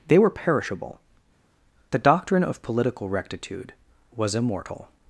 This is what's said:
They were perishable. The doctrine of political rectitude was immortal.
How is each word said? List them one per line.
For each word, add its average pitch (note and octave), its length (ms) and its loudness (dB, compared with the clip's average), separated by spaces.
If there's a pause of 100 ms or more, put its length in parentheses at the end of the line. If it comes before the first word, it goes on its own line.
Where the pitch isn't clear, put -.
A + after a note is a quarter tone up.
They E3 120 8
were G#3+ 100 6
perishable. - 680 -4 (920)
The C3+ 60 0
doctrine F3+ 460 4
of - 180 -6
political A#2 460 -2
rectitude F#2+ 640 -8 (400)
was G#2+ 200 -2
immortal. A2+ 540 -4 (220)